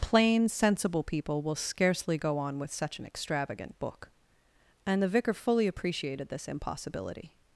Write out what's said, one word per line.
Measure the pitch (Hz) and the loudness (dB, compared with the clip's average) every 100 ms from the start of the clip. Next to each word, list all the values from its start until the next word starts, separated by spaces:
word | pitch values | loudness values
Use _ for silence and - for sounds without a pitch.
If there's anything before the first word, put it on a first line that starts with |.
Plain | - 226 226 226 226 | 6 6 8 6 4
sensible | - 214 202 185 170 | 4 4 4 2 0
people | - 156 - 147 | 0 -4 -2 -2
will | 151 | -2
scarcely | 151 - - 185 180 - 160 | -4 -6 2 2 2 -2 0
go | 156 147 | 0 0
on | 139 139 | -2 -4
with | 143 | -6
such | - 151 - | -6 -6 -6
an | |
extravagant | 147 - - 151 139 - - - | -12 -12 -4 -4 -4 -8 -12 -8
book. | 131 - - _ _ _ _ _ _ _ | -8 -8 -20 _ _ _ _ _ _ _
And | - 190 | 0 2
the | 190 | 4
Vicar | 220 240 | 2 0
fully | 208 - 233 208 | -2 2 2 2
appreciated | - 180 175 143 135 139 | 0 -4 -4 -6 -6 -8
this | 135 - | -8 -8
impossibility. | 143 - 156 - - 92 - - _ _ | -6 -6 -6 -8 -8 -8 -10 -16 _ _